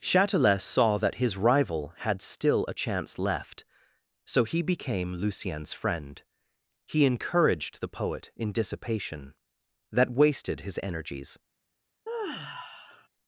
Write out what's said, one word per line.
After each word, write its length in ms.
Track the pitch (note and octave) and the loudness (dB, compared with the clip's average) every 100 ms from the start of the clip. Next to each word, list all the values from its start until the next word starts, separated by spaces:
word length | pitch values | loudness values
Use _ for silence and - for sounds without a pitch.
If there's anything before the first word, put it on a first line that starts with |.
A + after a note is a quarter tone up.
Chatelet 600 | - - G3+ F3+ A#2 G2 | 4 2 4 4 4 4
saw 360 | - - A2+ G#2 | 4 4 4 4
that 180 | G2 | 0
his 220 | - A#2+ F#2 | 0 -2 2
rival 560 | A2 C#3 G#2 D#2+ D2 - | 4 4 2 -2 -6 -6
had 260 | A#2 G2 | -4 0
still 420 | - - D3 A#2 - | -2 2 2 2 0
a 60 | |
chance 480 | - - F#2+ - - | -4 -2 -2 -2 -2
left, 460 | G2 D#2+ - - - _ _ _ _ _ - | 0 -2 -4 -16 -18 _ _ _ _ _ 0
so 200 | - A2+ | 2 2
he 160 | E3 | 0
became 540 | D#3+ F3 - G2+ F2+ F2+ | 0 -2 -2 -2 -2 -2
Lucien's 580 | G#2 - F#2+ D#2 D2+ | -2 -2 -4 -6 -6
friend. 500 | - A2 E2+ C#2+ D2 _ _ _ _ _ _ _ | -4 -2 -4 -6 -14 _ _ _ _ _ _ _
He 180 | D#3 | 4
encouraged 800 | C#3 B2 - F3 D3 F2 - - | 4 2 0 2 2 2 -4 -6
the 80 | - | -10
poet 420 | - G2+ D2+ - - | -4 -4 -4 -10 -6
in 160 | A2 | -2
dissipation 800 | G2+ G#2 G2 - A2 - D2+ C2+ - _ _ _ _ _ | 0 -2 -4 -4 -4 -4 -8 -12 -18 _ _ _ _ _
that 180 | A2 B2 | 0 2
wasted 500 | A#2+ D3+ C#3 - C#2+ | 6 4 4 -4 -4
his 200 | G2 - | -4 -4
energies. 560 | G2 E2 D#2 C#2 C#2 - _ _ _ _ _ _ A4 A#4 F#4+ A3 C#3+ C#3+ - - - - _ _ | -4 -6 -6 -8 -8 -10 _ _ _ _ _ _ -10 -6 -6 -8 -10 -12 -14 -18 -20 -20 _ _